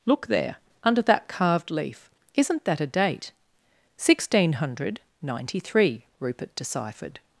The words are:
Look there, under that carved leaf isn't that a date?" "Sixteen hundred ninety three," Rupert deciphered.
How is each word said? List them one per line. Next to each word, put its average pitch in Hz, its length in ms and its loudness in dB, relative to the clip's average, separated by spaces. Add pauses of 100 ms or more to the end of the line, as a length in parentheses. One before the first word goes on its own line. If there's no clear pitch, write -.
Look 277 220 0
there, 95 300 -2 (260)
under 233 200 2
that - 240 4
carved 170 440 0
leaf 147 380 -6 (260)
isn't 302 300 0
that 160 160 0
a 147 60 -2
date?" 185 440 -2 (680)
"Sixteen 196 560 4
hundred 143 460 -6 (220)
ninety 127 380 -6
three," 165 460 2 (140)
Rupert - 360 -6
deciphered. - 680 -8 (200)